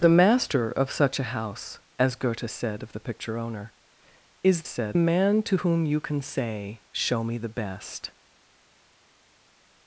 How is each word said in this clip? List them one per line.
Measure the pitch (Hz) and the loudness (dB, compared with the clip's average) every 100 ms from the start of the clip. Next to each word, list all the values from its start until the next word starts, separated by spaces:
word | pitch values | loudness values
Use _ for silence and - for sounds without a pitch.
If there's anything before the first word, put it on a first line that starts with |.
The | 170 | 8
master | 170 185 254 - 127 113 | 8 6 4 2 0 0
of | - 131 | 0 -2
such | - 139 - | 2 0 2
a | |
house, | 120 117 113 120 - - _ - | -4 -4 -6 -8 -14 -16 _ 0
as | 131 | 0
Goethe | - 127 113 120 | 2 -2 -2 -6
said | - 113 104 | -4 -4 -4
of | 110 | -8
the | - | -10
picture | - 113 - 117 | -8 -8 -6 -4
owner, | 117 110 110 _ _ _ _ _ _ _ | -4 -6 -10 _ _ _ _ _ _ _
is | 190 175 | 2 2
said | - - 107 175 | -4 -6 0 2
man | 165 175 196 214 | 4 4 4 2
to | 214 185 | 2 0
whom | 175 165 | 2 2
you | 160 151 | 2 0
can | - 147 | 0 -4
say, | - - 117 107 101 110 _ | -2 -4 -4 -4 -8 -12 _
'Show | - - 117 | -6 -2 0
me | 113 117 | 0 -4
the | 110 | -6
best.' | 113 101 92 - - - _ _ _ _ _ _ _ _ _ _ _ _ _ _ _ _ _ | -6 -6 -8 -10 -12 -14 _ _ _ _ _ _ _ _ _ _ _ _ _ _ _ _ _